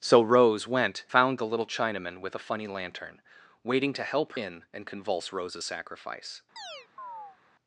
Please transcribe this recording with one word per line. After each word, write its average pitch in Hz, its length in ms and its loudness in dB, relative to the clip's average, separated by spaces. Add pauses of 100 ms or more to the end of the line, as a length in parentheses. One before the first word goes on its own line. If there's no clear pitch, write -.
So 120 200 8
Rose 110 440 6
went 120 380 -2
found 127 320 4
the 117 80 -2
little 113 200 -2
Chinaman 92 560 -4
with 95 120 -8
a - 120 -10
funny 107 220 -6
lantern 87 520 -10 (440)
waiting 131 300 2
to 120 100 -6
help 143 300 -2
in 90 380 -8
and 104 120 -12
convulse 95 480 -4
ROSE'S 90 320 -6
SACRIFICE. - 800 -12 (1300)